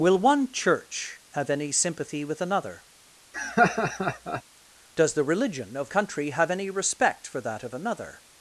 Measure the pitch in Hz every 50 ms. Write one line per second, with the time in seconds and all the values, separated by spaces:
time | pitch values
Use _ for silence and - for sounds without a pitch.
0 | 156 180 190 185 196 262 294 285 269 247 - - - 190 160 113 - - - -
1 | - - - - - - - 147 143 147 143 143 147 147 135 - - 175 160 -
2 | 147 - - 147 147 143 156 - 180 175 202 190 - 98 87 - - - - -
3 | - - - - - - - - - 807 - - 233 - - - 214 160 - -
4 | - 170 - - - 175 156 135 - - - - - - - - - - - -
5 | 160 143 - 151 143 135 165 202 277 247 160 131 113 95 117 135 147 - - 196
6 | 208 190 - 151 147 147 127 147 170 156 180 190 196 196 185 196 185 - - -
7 | 262 185 - - - - - 139 110 117 110 107 - 117 123 131 180 233 214 -
8 | 98 - - - - - - -